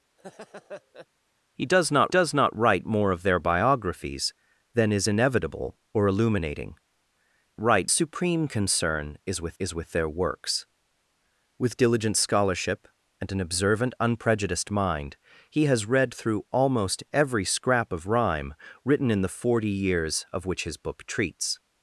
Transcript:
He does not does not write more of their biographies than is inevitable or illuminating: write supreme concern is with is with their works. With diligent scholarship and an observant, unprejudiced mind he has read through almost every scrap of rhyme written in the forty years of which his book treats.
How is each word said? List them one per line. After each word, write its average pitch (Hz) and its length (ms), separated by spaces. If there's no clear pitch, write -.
He - 100
does 175 240
not 143 240
does 180 240
not 135 240
write 107 300
more 104 240
of 90 140
their 90 160
biographies 87 920
than 110 160
is 101 160
inevitable 107 680
or 104 120
illuminating: 95 720
write 107 300
supreme 165 580
concern 78 800
is 98 120
with 82 220
is 87 120
with 82 200
their 80 180
works. - 560
With 117 180
diligent 117 400
scholarship 101 720
and 98 100
an 98 80
observant, 98 600
unprejudiced 110 720
mind 82 440
he 151 180
has 120 200
read 127 260
through 107 380
almost 123 540
every 127 320
scrap 123 480
of 80 140
rhyme 85 480
written 131 280
in 101 100
the 92 120
forty 117 360
years 92 640
of 85 100
which 92 200
his 80 120
book - 300
treats. - 540